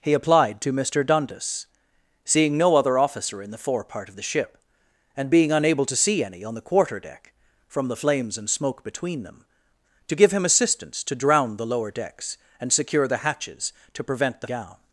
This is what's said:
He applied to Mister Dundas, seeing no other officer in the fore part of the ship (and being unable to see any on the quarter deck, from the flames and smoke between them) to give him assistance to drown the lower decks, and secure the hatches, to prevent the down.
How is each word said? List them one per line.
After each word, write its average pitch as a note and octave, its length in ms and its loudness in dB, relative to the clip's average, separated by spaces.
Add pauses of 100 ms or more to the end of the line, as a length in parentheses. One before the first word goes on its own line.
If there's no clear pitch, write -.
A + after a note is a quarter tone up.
He D3+ 120 2
applied C#3+ 480 4
to C#3 100 -2
Mister C3+ 320 0
Dundas, - 640 -2 (580)
seeing D3+ 320 2
no E3+ 180 6
other C3+ 220 4
officer A#2+ 460 0
in G#2 80 -12
the A2 60 -12
fore B2 260 -2
part G2+ 260 -10
of F#2+ 80 -18
the G2 60 -12
ship - 340 -4 (580)
(and C#3 160 -4
being D#3+ 220 6
unable D3+ 320 2
to C3 120 -4
see G3 280 0
any F#2 180 -12
on A2 120 -10
the A#2 80 -10
quarter F3 380 0
deck, - 340 -18 (340)
from C3+ 200 -4
the A#2 100 -4
flames C3+ 400 -2
and G#2+ 100 -8
smoke - 340 -4
between D3 420 -10
them) - 200 -20 (640)
to D#3 80 -2
give F#3 160 8
him G3 140 0
assistance - 580 -2
to C#3 120 -6
drown C3 420 2
the A#2 80 -6
lower A2+ 240 -4
decks, - 480 -10 (240)
and B2+ 100 -4
secure D3 360 0
the B2 160 -4
hatches, - 500 -6 (180)
to - 100 -10
prevent B2+ 380 -2
the - 80 -10
down. G#2+ 320 -8 (160)